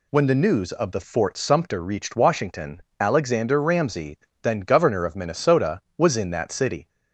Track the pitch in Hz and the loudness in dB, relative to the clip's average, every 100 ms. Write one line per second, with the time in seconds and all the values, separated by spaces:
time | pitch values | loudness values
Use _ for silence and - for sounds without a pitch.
0 | _ 143 139 135 208 139 90 - 104 98 | _ 0 2 2 2 0 -2 -6 -6 -6
1 | - 123 101 - - 147 165 95 87 101 | -4 0 0 -2 2 2 2 -6 -6 -6
2 | - 113 143 160 98 - 73 78 - _ | -6 2 2 2 -8 -8 -10 -12 -20 _
3 | 101 143 131 117 113 147 147 175 139 90 | 2 2 2 -2 0 0 0 0 -2 -6
4 | 76 71 _ _ 123 107 95 139 165 95 | -10 -14 _ _ -4 -4 2 4 4 0
5 | 85 95 87 82 - 170 82 82 _ - | -4 -4 -8 -2 2 2 2 -6 _ 0
6 | 170 113 92 85 - - 127 82 - _ | 2 2 -4 -4 -6 -4 -4 -4 -12 _
7 | _ | _